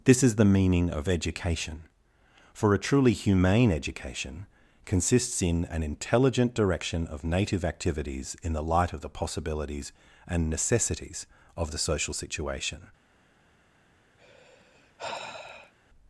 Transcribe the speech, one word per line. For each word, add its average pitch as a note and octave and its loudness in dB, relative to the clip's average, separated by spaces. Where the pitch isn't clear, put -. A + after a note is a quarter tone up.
This B2+ 8
is A#2 4
the G#2+ 6
meaning F#2 6
of D2+ -4
education; E2 -4
for G#2 4
a F#2+ 4
truly C3+ 4
humane G2 4
education D#2+ -8
consists A2 0
in E2+ 0
an D#2+ -6
intelligent A#2+ 0
direction F2 -2
of C#2+ -12
native F2+ 0
activities C#2+ -6
in E2 -4
the D#2 -4
light E2 0
of D#2 -12
the - -12
possibilities D2+ -8
and E2+ -2
necessities - -4
of D#2+ -6
the D#2+ -8
social D2+ -4
situation. - -8